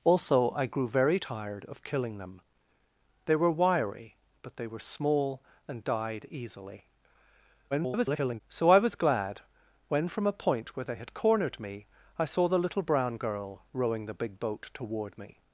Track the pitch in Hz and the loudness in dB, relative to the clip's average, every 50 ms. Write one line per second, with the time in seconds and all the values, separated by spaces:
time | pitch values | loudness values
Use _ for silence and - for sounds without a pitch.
0 | _ 170 175 175 - - 147 127 123 - - 139 135 120 - 143 131 113 107 135 | _ 4 4 4 4 2 4 4 4 2 0 -2 -4 -2 -2 -4 -4 0 2 2
1 | 127 143 175 196 - - 120 110 107 104 104 101 - - - - _ - - 139 | 4 4 2 0 -2 -6 -8 -6 -6 -8 -8 -10 -10 -14 -16 -14 _ -4 -4 -4
2 | 123 117 107 101 95 92 92 90 _ _ _ _ _ _ _ _ _ _ _ _ | -2 -4 -6 -10 -12 -12 -14 -18 _ _ _ _ _ _ _ _ _ _ _ _
3 | _ _ _ _ _ - 156 151 170 175 160 156 180 185 185 160 113 101 104 107 | _ _ _ _ _ 0 2 4 4 2 4 4 4 4 4 2 0 -2 -4 -10
4 | 113 110 _ _ _ _ _ _ - 113 _ - 120 113 113 107 - - - - | -16 -18 _ _ _ _ _ _ -16 -14 _ -8 -8 -6 -6 -8 -6 -8 -6 -2
5 | 147 147 151 143 139 135 131 131 _ _ _ _ _ - 135 113 - - 120 110 | 0 2 2 2 0 -2 -4 -8 _ _ _ _ _ -12 -12 -6 -2 -2 -2 -2
6 | 110 110 110 107 - - - 139 120 110 - 104 95 98 101 101 _ _ _ _ | -2 -4 -6 -8 -10 -10 -10 -10 -10 -10 -10 -12 -14 -14 -16 -16 _ _ _ _
7 | _ _ _ _ _ _ _ _ _ _ _ _ _ _ 143 147 170 - - 220 | _ _ _ _ _ _ _ _ _ _ _ _ _ _ -2 -2 0 0 0 0
8 | 240 - 202 - 143 123 120 110 _ _ - - 170 165 185 202 214 233 - _ | 0 0 0 0 0 -2 -2 -6 _ _ -4 2 6 8 8 8 6 4 0 _
9 | 175 156 131 107 98 98 101 - - _ _ _ _ _ _ _ _ _ 147 147 | 2 4 4 2 0 -4 -6 -10 -14 _ _ _ _ _ _ _ _ _ 0 0
10 | 165 175 - 214 202 208 202 - - 170 143 117 - - - 131 127 - 120 92 | 0 0 -2 0 0 0 -2 0 0 0 0 0 -2 -8 -8 -8 -6 -6 -8 -8
11 | - - _ - - 220 220 214 185 131 - - 107 101 101 101 104 _ _ _ | -10 -14 _ 2 4 4 4 4 2 -2 -4 -6 -8 -8 -8 -10 -12 _ _ _
12 | - - _ - 165 147 - 180 180 175 185 180 175 180 - 202 170 - 156 135 | -20 -14 _ -2 -2 0 2 2 4 4 4 2 2 2 0 -2 2 2 2 2
13 | 127 123 117 110 - 113 104 101 101 98 98 - _ _ - 127 127 113 113 110 | 2 0 -2 -2 -2 -2 -2 -2 -4 -6 -10 -14 _ _ -2 0 0 2 0 -2
14 | 110 104 101 - 120 107 98 - 120 110 107 - - - _ - 127 104 113 110 | -4 -8 -6 -4 -6 -6 -4 -4 -4 -4 -4 -6 -10 -16 _ -10 -8 -6 -4 -6
15 | 107 101 - - 101 - - _ _ _ | -6 -6 -10 -14 -16 -16 -18 _ _ _